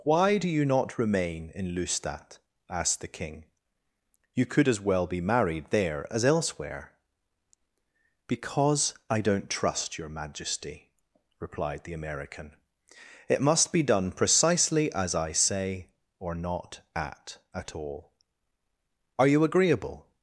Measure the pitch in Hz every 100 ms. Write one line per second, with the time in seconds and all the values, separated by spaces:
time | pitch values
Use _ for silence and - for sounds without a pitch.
0 | 143 160 190 208 175 151 143 131 - -
1 | 110 98 87 82 80 87 92 90 85 -
2 | 80 71 - - _ _ _ 90 82 -
3 | - - 82 78 80 _ _ _ _ _
4 | _ _ _ - 127 - 135 107 101 92
5 | 87 90 87 120 95 165 - 107 87 73
6 | - 120 123 165 - - 73 69 - _
7 | _ _ _ _ _ _ _ _ _ _
8 | _ _ - 120 - - 143 147 - -
9 | _ 110 104 98 - - 95 - - -
10 | 78 78 76 - - - 76 76 _ _
11 | _ _ _ _ 85 - 78 71 - 82
12 | 78 73 71 - 76 _ _ _ _ -
13 | - - - - 143 165 - 175 135 101
14 | 92 - 104 - 160 175 - 156 151 -
15 | 90 85 80 80 - 98 95 92 87 _
16 | _ _ 90 85 87 87 - - _ 85
17 | 73 - - - _ 92 - 82 73 71
18 | - _ _ _ _ _ _ _ _ _
19 | _ - 139 147 156 175 185 117 69 -
20 | _ _